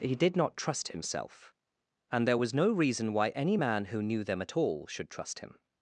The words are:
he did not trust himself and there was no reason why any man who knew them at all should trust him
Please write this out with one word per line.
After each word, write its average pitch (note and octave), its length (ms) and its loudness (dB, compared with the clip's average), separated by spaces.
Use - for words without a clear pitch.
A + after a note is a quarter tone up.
he B2+ 140 0
did F3+ 200 2
not E3 220 2
trust - 320 -4
himself - 640 -8
and A#2+ 160 2
there B2 100 4
was A#2+ 180 0
no F3 180 4
reason B2+ 400 2
why G#2+ 180 4
any E3 260 0
man A2+ 320 0
who A2 140 -4
knew G#2+ 240 0
them F#2+ 160 -2
at - 160 -6
all E2+ 300 0
should - 240 -10
trust - 300 -10
him - 180 -16